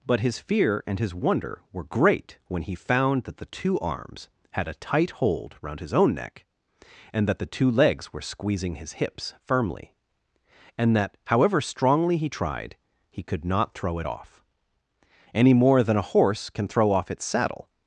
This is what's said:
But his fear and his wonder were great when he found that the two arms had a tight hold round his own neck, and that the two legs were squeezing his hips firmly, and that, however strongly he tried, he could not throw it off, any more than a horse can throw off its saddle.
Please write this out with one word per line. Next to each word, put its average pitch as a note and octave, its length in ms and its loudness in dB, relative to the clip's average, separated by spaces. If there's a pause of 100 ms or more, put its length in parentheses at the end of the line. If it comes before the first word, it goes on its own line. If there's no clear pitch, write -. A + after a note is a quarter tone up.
But A#2+ 160 2
his A#2+ 180 -2
fear D#3+ 480 0
and G2 120 -2
his G#2 140 -2
wonder G2+ 480 -4 (100)
were F2+ 120 -8
great - 540 0 (100)
when F2 160 -4
he F2 120 -6
found C3+ 480 0
that - 140 -12
the - 80 -12
two - 340 -2
arms - 500 -8 (220)
had F2+ 160 -4
a D#2 80 -8
tight E3 360 -2
hold D#2 500 -2
round D2+ 180 -8
his D#2+ 140 -8
own D3 200 4
neck, A#1+ 320 -10 (680)
and G#2 140 2
that G2 120 0
the F#2 60 -4
two C3 240 0
legs A#2 420 2
were D2+ 100 -10
squeezing F#2 540 -4
his D2 180 -14
hips - 400 -8 (100)
firmly, A#2+ 500 -4 (840)
and A#2 180 4
that, G2+ 300 0
however D#3 340 2
strongly D#3 560 0
he D3+ 140 -4
tried, B1+ 460 -6 (340)
he - 120 -10
could D#2+ 220 -6
not F#2+ 300 -2
throw E2+ 240 -4
it D#2+ 100 -6
off, - 380 -10 (920)
any B2 200 8
more B2+ 300 6
than G#2+ 140 2
a F#2+ 140 -2
horse A2+ 380 2
can G2+ 180 -6
throw G#2+ 240 2
off F#2+ 200 0
its - 140 -10
saddle. - 420 -4 (200)